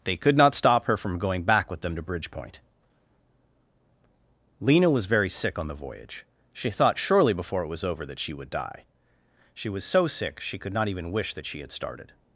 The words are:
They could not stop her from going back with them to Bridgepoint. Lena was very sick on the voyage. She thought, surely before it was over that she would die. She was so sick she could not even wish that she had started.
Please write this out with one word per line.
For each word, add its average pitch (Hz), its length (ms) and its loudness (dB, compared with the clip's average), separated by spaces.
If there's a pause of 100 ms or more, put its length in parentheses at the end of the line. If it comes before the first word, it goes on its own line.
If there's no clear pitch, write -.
They 92 140 -2
could 143 180 4
not 143 200 8
stop 120 300 4
her 110 120 2
from 90 220 -4
going 92 240 0
back 104 260 2
with 82 120 -8
them 85 140 -4
to 80 80 -6
Bridgepoint. 80 520 -8 (2000)
Lena 165 300 4
was 127 160 2
very 101 240 2
sick - 300 -2
on 80 80 -4
the 76 60 -6
voyage. 64 520 -14 (280)
She - 160 -6
thought, 120 280 2
surely 180 360 4
before 90 300 -2
it 80 40 -6
was 82 160 -4
over 80 220 -4
that 69 140 -12
she - 140 -6
would 69 160 -12
die. 62 360 -8 (680)
She - 160 -8
was 98 160 -4
so 185 220 2
sick 82 320 -4
she - 180 -8
could 98 160 -8
not 107 140 0
even 87 240 -6
wish 101 220 -2
that 76 120 -12
she - 140 -8
had 69 120 -12
started. - 420 -10 (220)